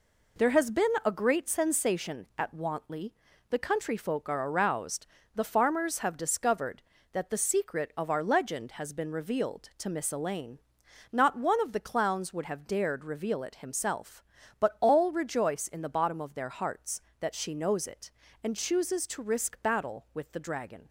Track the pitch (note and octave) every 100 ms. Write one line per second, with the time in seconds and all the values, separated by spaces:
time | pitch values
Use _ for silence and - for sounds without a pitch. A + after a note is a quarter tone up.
0 | _ _ _ - A#3 C#4+ B3 A3 A4 A4+
1 | G#3+ F#3+ A3 D4+ - - D#4+ D4+ A#3 F3
2 | - C3+ F#2+ - - D#3+ E3 D3+ - D#3
3 | G#3 _ _ _ _ B3 - G#4+ - A3
4 | - D3+ - C#3+ C3+ D#3+ G3 A#2+ E2+ -
5 | - _ _ - A3 A3 B3+ E4 E4 -
6 | G3 D#3+ E3 - A#3+ G#3 C3 - _ _
7 | _ F#3+ - E3+ - G4 - D#3+ D3 -
8 | D#3+ D3+ E3+ D#4+ B3 D3 A#2 - D3+ D3
9 | D#3 D#3+ D#3 B3+ E3 - - _ G3+ D#3+
10 | - C#3+ E3 F#3+ A#2+ C3+ _ _ _ -
11 | - A#3 C4 B3 C#4+ A4+ F#4 G#3 - A#3+
12 | G3+ F#3+ F3+ E3+ D#3 C#3+ D3 G3+ F#3 C#3
13 | D3+ D3 G3+ E3+ C3 - C3 - G#3+ D#3
14 | - - _ _ - _ G#3+ - A#3 D4
15 | F4+ E4 C4+ B3 F3+ C#3+ - D#3+ D#3 D#3+
16 | E3+ E3 D3 C#3+ B2+ - F3+ - - -
17 | _ _ D#3+ - - D3+ E3 G3+ - -
18 | - _ - _ A3+ A3 - F4 E4 F#4
19 | - - G#3+ A#3 - - A3 A3+ C#3+ A2
20 | _ D#3 D3 E3+ D#3+ C#3+ A#2 A2 -